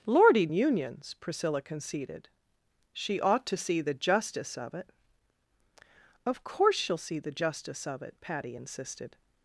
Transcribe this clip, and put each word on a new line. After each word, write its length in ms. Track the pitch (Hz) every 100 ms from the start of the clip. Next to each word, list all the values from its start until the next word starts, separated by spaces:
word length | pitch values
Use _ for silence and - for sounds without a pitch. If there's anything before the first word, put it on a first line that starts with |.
| -
"Lordy 400 | 277 453 233 165
Unions," 640 | 165 302 214 131 135 - -
Priscilla 440 | - - 165 143
conceded. 680 | - 156 - 151 131 80 - _ _ _ _ _ _
"She 260 | - - 202
ought 280 | 190 240 -
to 100 | 185
see 240 | - 165
the 140 | 147 131
justice 600 | - 202 - - 127 -
of 200 | 117 170
it." 160 | - _ _ _ _ _ _ _ _ _ - - _ _
"Of 200 | - 254
course 320 | - - 415 381
she'll 220 | - 165
see 200 | - 156
the 140 | 151
justice 560 | 139 165 151 - 135 151
of 160 | 131
it," 180 | 127 _
Patty 340 | - 151 123
insisted. 600 | 120 139 - 131 - - - _ _